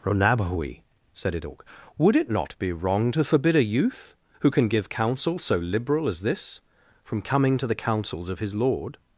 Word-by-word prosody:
"Rhonabwy," 95 Hz, -, +1 dB, 0.3 s
said -, -, -4 dB
Iddawc, -, -, -9 dB, 0.4 s
"would 190 Hz, +8 st, +5 dB
it 315 Hz, +1 st, +3 dB
not -, -, -3 dB
be 95 Hz, -3 st, -3 dB
wrong 95 Hz, +7 st, 0 dB
to 155 Hz, +4 st, +2 dB
forbid 160 Hz, +3 st, +3 dB
a 150 Hz, -, +7 dB
youth 125 Hz, -, -2 dB, 0.3 s
who 145 Hz, -, +5 dB
can 120 Hz, -5 st, +3 dB
give 110 Hz, -4 st, 0 dB
counsel 130 Hz, +10 st, -1 dB
so 165 Hz, -, +2 dB
liberal 120 Hz, -, -1 dB
as 90 Hz, -, -2 dB
this -, -, -4 dB, 0.4 s
from 110 Hz, -, -5 dB
coming 135 Hz, +2 st, +2 dB
to 130 Hz, -, -2 dB
the 110 Hz, -, 0 dB
councils 105 Hz, -6 st, -3 dB
of 95 Hz, -1 st, -6 dB
his 105 Hz, -1 st, -5 dB
Lord?" 125 Hz, +5 st, -1 dB
115 Hz, 185 wpm, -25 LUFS, 100-140 Hz, 0.4 s, a